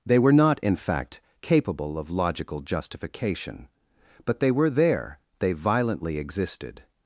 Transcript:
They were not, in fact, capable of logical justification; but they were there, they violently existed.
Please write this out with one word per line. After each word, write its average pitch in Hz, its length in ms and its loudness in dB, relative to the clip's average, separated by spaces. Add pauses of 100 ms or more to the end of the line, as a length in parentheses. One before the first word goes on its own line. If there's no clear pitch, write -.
They 123 140 6
were 135 140 6
not, 151 260 6
in 101 160 2
fact, - 460 -4 (200)
capable 78 560 0
of 78 120 -8
logical 85 520 -4
justification; - 1040 -8 (580)
but 120 140 -2
they 135 120 2
were 147 180 2
there, 120 500 0 (200)
they 92 140 0
violently 82 640 -2
existed. 76 680 -8 (220)